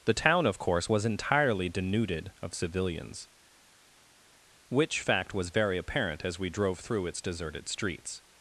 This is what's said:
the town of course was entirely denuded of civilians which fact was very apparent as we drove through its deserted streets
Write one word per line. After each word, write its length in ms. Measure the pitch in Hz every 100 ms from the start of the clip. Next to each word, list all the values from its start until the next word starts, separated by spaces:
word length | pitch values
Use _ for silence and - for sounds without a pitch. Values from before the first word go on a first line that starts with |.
the 100 | -
town 320 | 110 156 175 139
of 100 | -
course 320 | - 87 -
was 160 | 107
entirely 640 | 113 104 - 143 143 98 90
denuded 640 | 90 92 104 107 82 85 -
of 140 | 85
civilians 720 | - 87 92 92 80 57 - - _ - - - - - - - - - - - - -
which 340 | 123 156 -
fact 340 | - 107 110
was 180 | 101 90
very 260 | 110 104 90
apparent 480 | 85 147 101 76
as 140 | 92 87
we 100 | 92
drove 300 | 90 98 92
through 280 | - 110 87
its 140 | -
deserted 480 | 98 85 80 76 -
streets 540 | - 104 78 - - - -